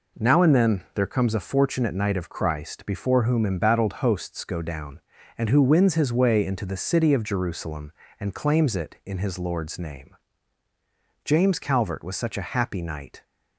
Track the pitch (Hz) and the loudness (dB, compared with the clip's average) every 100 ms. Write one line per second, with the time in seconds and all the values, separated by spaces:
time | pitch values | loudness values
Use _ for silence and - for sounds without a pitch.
0 | _ - 113 156 175 131 117 98 - - | _ -2 2 4 6 6 4 0 -4 -4
1 | 98 - 120 107 - 135 139 - 117 85 | -2 0 0 0 -2 0 0 0 -2 0
2 | 101 92 85 - 92 76 76 - - 95 | 0 -2 -4 -2 -2 -2 -8 -10 -6 -4
3 | 131 127 113 120 104 92 110 113 110 - | 2 2 2 2 0 2 2 2 0 0
4 | 127 98 - - - 85 82 80 73 73 | 0 0 -4 -14 -6 -6 -4 -6 -8 -14
5 | _ _ - - 110 143 131 160 190 160 | _ _ -20 -6 2 4 4 4 4 2
6 | 135 120 127 110 92 95 92 95 - 170 | 0 2 4 4 2 -2 -4 -6 0 2
7 | 160 135 104 98 90 82 82 76 76 _ | 4 2 0 -2 -2 -4 -6 -8 -10 _
8 | - _ 101 - 147 156 147 101 80 - | -20 _ -8 -2 0 2 2 0 -6 -10
9 | - 92 101 90 87 85 80 - 82 69 | -8 -4 -4 -4 -4 -4 -4 -8 -8 -10
10 | 69 _ _ _ _ _ _ _ _ _ | -16 _ _ _ _ _ _ _ _ _
11 | _ _ - 151 196 - - 131 98 80 | _ _ 0 2 4 0 0 0 0 -4
12 | 90 - 117 - 87 127 117 95 85 76 | -6 -6 -6 -6 -4 -2 -2 -4 -6 -8
13 | 69 - _ _ _ | -12 -20 _ _ _